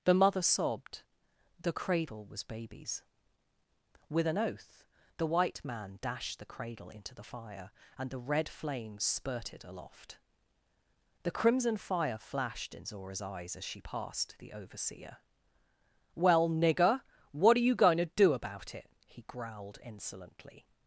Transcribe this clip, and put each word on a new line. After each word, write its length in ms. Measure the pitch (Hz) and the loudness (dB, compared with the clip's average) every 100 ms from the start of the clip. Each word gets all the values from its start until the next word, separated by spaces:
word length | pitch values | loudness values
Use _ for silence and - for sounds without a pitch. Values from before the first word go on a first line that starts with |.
The 100 | - | 6
mother 260 | 180 196 190 | 8 6 6
sobbed, 640 | 175 - 156 110 - - _ _ _ _ _ _ | 0 2 0 -2 -8 -18 _ _ _ _ _ _
"The 120 | 175 | -4
cradle 540 | - - 175 160 110 | -2 0 0 0 -6
was 180 | 101 104 | -10 -12
baby's!" 600 | - 113 113 90 85 - _ _ _ _ _ _ _ _ _ _ _ | -8 -8 -8 -10 -8 -10 _ _ _ _ _ _ _ _ _ _ _
With 160 | 156 | 0
an 120 | 160 170 | 0 0
oath 500 | 214 110 - - _ _ _ - | -2 -4 -14 -20 _ _ _ -4
the 100 | 160 | 0
white 360 | 170 180 - | 2 2 -2
man 360 | 143 117 98 98 | -8 -8 -10 -6
dashed 380 | 127 123 - - | -4 -4 -8 -10
the 60 | |
cradle 440 | 110 - 117 117 90 | -12 -10 -8 -8 -12
into 240 | - - | -12 -14
the 100 | 123 | -14
fire, 480 | - 123 113 98 92 _ - - | -12 -10 -10 -12 -12 _ -20 -8
and 120 | 135 | -6
the 160 | 131 123 | -6 0
red 220 | 147 160 | 0 0
flame 500 | - 156 135 110 104 | -6 -4 -4 -6 -4
spurted 680 | - - 135 120 - - 87 | -4 -2 -4 -6 -6 -12 -12
aloft. 520 | - - - - - _ _ _ _ _ _ _ _ _ _ | -12 -14 -18 -20 -20 _ _ _ _ _ _ _ _ _ _
The 120 | 170 - | -6 2
crimson 400 | 226 254 233 220 | 4 4 0 -2
fire 420 | - 180 147 110 | -2 0 0 -2
flashed 560 | - 135 123 - - | -6 -4 -4 -4 -10
in 120 | 87 85 | -10 -10
Zora's 340 | 104 95 98 | -10 -8 -6
eyes 380 | 101 92 90 92 | -6 -6 -8 -10
as 80 | - | -10
she 160 | 101 | -10
passed 560 | - 120 107 - - - | -8 -6 -6 -6 -8 -10
the 160 | - | -14
overseer. 640 | 107 95 - - - - - _ _ _ _ _ _ _ _ _ | -12 -12 -10 -10 -10 -14 -16 _ _ _ _ _ _ _ _ _
"Well, 340 | - 180 165 165 | 2 6 6 4
nigger, 540 | 160 165 160 180 262 _ _ _ | 4 4 6 4 4 _ _ _
what 260 | 147 196 240 | 4 6 8
are 80 | 240 | 4
you 80 | |
going 240 | 233 196 165 | 8 6 6
to 80 | 170 | 0
do 280 | - 190 | 6 6
about 420 | 127 - 101 - 98 | 6 -2 -8 -10 -12
it?" 120 | - _ | -14 _
he 200 | _ - | _ -16
growled 560 | - 127 113 107 101 101 | -12 -8 -8 -8 -10 -10
insolently. 840 | 120 107 - 98 90 - - 82 _ _ | -12 -10 -10 -10 -14 -16 -18 -18 _ _